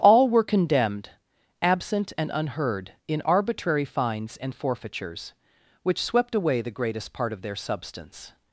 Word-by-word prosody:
All 230 +6 +10
were 230 -2 +5
condemned, 140 - +2 0.5
absent 185 +3 +2
and 155 - -2
unheard, 130 - -3 0.2
in 155 0 -1
arbitrary 175 -4 +2
fines 110 -4 -3
and 130 0 -7
forfeitures, 115 - -5 0.5
which 180 0 +1
swept 240 0 +2
away 160 - +2
the 120 +1 -6
greatest 110 -2 -4
part 120 -3 -3
of 100 - -10
their 100 -1 -7
substance. - - -8
145 Hz, 140 wpm, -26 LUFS, 110-185 Hz, 0.5 s, All